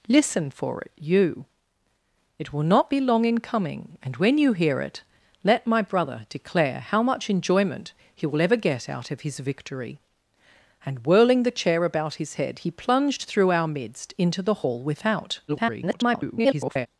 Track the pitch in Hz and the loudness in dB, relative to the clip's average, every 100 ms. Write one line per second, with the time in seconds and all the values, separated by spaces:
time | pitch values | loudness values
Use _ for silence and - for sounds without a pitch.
0 | - 277 - - 143 - 131 - - _ | 4 4 4 -2 -4 -6 -6 -6 -10 _
1 | 151 190 175 - - _ _ _ _ _ | 2 4 4 0 -14 _ _ _ _ _
2 | _ _ _ _ 156 147 156 214 - 277 | _ _ _ _ -8 -2 4 4 4 0
3 | 262 226 233 233 - 226 160 - - 165 | 2 2 2 0 -2 -4 -4 -8 -14 -12
4 | 131 120 202 294 285 185 160 131 139 - | -12 0 2 4 4 4 2 0 -4 -10
5 | _ _ _ _ 190 240 240 226 208 185 | _ _ _ _ 2 2 2 0 0 -2
6 | 147 117 107 - - 180 143 - 120 214 | -2 -8 -12 -16 -4 0 0 -2 -2 0
7 | 240 254 - 190 151 185 196 - - _ | 0 -2 -2 -2 2 2 2 -4 -14 _
8 | _ _ 156 151 180 233 190 127 - 135 | _ _ -2 0 2 2 0 -2 -6 -10
9 | - 139 151 135 135 139 - 135 123 147 | -10 -8 -8 -8 -8 -8 -10 -12 -12 -14
10 | _ _ _ _ _ _ _ _ - 131 | _ _ _ _ _ _ _ _ -10 -6
11 | 120 190 240 254 240 247 175 165 170 160 | 4 6 6 4 2 0 0 2 0 -2
12 | 156 - 156 - 135 - 175 - - 254 | -4 -6 -8 -4 -6 -4 -10 -6 0 2
13 | 285 - - - 185 170 165 147 113 - | 2 -4 -4 0 2 2 0 -4 -10 -14
14 | - - 175 170 190 208 135 120 139 143 | -14 0 0 0 -2 0 -2 -2 -4 -2
15 | 220 202 - - - 147 233 - 175 - | -2 -4 -6 -12 -6 -2 -2 -2 -4 0
16 | 240 240 - 226 247 156 127 135 120 | 0 0 -4 0 0 0 -4 -4 -6